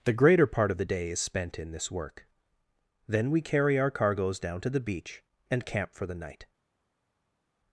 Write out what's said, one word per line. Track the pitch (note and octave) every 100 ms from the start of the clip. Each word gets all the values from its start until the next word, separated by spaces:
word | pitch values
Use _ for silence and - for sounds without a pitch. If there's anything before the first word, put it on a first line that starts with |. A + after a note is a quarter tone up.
The | -
greater | A2+ C#3+ F3+ D3
part | - G#2
of | F2+
the |
day | F#2 F#2+ E2+
is | F2
spent | - F#2 F2 -
in | D#2+
this | D#2+ -
work. | F2+ D2+ - - _ _ _ _ _ _ _ -
Then | G#2+ B2
we | D#3+
carry | D#3 D3 C#3+ C3+
our | C3
cargoes | - G#2 G2+ F#2+ F#2
down | F2 F2
to | B2+
the | C3+
beach | A2+ F2 - - _ _ _
and | B2+
camp | - G#2+ F2+
for | -
the | F#2
night. | F2 D#2 - - _ _ _ _ _ _ _ _ _ _ _ _